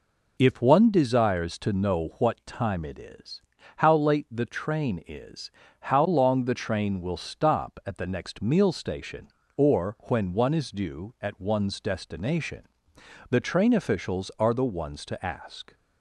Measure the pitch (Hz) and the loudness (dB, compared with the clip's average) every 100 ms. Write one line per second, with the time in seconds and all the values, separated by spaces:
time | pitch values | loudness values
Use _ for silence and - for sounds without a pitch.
0 | _ _ _ _ 127 - 120 165 233 196 | _ _ _ _ 2 4 6 8 8 6
1 | 127 120 110 90 85 - 110 95 101 87 | 4 2 2 2 -2 -4 -2 0 0 0
2 | 82 - 117 104 - - 117 92 76 65 | -2 0 0 0 -14 -6 -4 -4 -6 -12
3 | 113 - - - _ _ - - 156 160 | -16 -18 -20 -20 _ _ -20 2 4 6
4 | 147 151 - 117 117 - - 156 143 87 | 4 0 -2 -6 -6 -6 -4 -2 -2 -4
5 | - 73 55 - - _ - _ - 139 | -8 -14 -14 -18 -18 _ -20 _ 0 2
6 | 170 156 127 131 123 120 - 107 101 95 | 4 4 4 2 0 -4 -2 0 0 -2
7 | 90 87 - - 156 135 - - - - | -4 -6 -8 -2 0 0 -4 -12 -12 -8
8 | 90 92 - - 101 165 202 - - 73 | -6 -6 -10 -6 0 2 2 0 -8 -8
9 | - - - _ _ - 147 107 90 - | -10 -14 -16 _ _ 2 2 4 0 -8
10 | - 120 95 92 127 160 131 98 92 71 | -2 -2 0 0 0 0 -4 -6 -6 -6
11 | 101 _ 104 - 95 107 101 - 107 92 | -14 _ -10 -8 -2 0 0 -4 -6 -6
12 | - 78 107 170 - - _ _ _ - | -8 -8 -4 -4 -4 -12 _ _ _ -20
13 | - - - 123 - 170 226 226 - 98 | -20 -20 -2 -2 2 2 4 4 2 -2
14 | - 92 95 - 110 120 131 87 78 73 | -2 -4 -6 0 0 2 -2 -4 -8 -10
15 | - - 92 73 - - - _ _ _ | -10 -8 -8 -8 -14 -18 -20 _ _ _